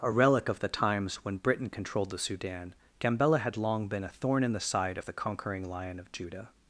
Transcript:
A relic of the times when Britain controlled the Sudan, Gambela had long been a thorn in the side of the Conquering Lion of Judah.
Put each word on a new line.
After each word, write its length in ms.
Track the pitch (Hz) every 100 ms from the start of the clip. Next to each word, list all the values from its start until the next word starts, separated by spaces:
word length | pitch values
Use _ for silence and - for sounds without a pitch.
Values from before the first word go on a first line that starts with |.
A 60 | 127
relic 420 | 110 135 131 107
of 120 | 98
the 80 | 101
times 480 | - 107 104 98 -
when 200 | 104 98
Britain 340 | 127 127 127
controlled 400 | - 92 110 98
the 80 | 95
Sudan, 560 | - 98 95 90 90 - _ _
Gambela 400 | 120 117 147 156
had 180 | 117 107
long 300 | 110 110 104
been 160 | 101
a 60 | 95
thorn 340 | - 131 135
in 100 | 123
the 60 | 107
side 380 | - 101 92 92
of 80 | -
the 80 |
Conquering 560 | - 107 101 107 95 92
Lion 300 | 90 92 90
of 120 | 90
Judah. 380 | - 87 92 113 _